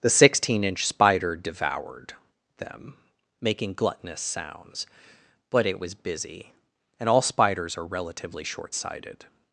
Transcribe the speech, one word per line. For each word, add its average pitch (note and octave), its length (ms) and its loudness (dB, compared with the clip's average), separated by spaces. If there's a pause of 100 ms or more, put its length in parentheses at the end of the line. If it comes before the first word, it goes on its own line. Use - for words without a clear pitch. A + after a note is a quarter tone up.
The A#2+ 80 2
sixteen A2+ 540 6
inch F#2+ 240 -2
spider F#2 480 4
devoured D2+ 760 -6 (440)
them, - 380 -12 (440)
making G#2+ 360 0
gluttonous F2 460 -2
sounds. - 680 -8 (640)
But A#2 160 4
it F#2+ 120 -2
was F2+ 140 -6
busy, - 600 -8 (460)
and - 80 -2
all A#2+ 140 6
spiders F#2+ 560 0
are E2+ 80 -6
relatively E2+ 580 -8
short - 320 -10
sighted. - 520 -10 (280)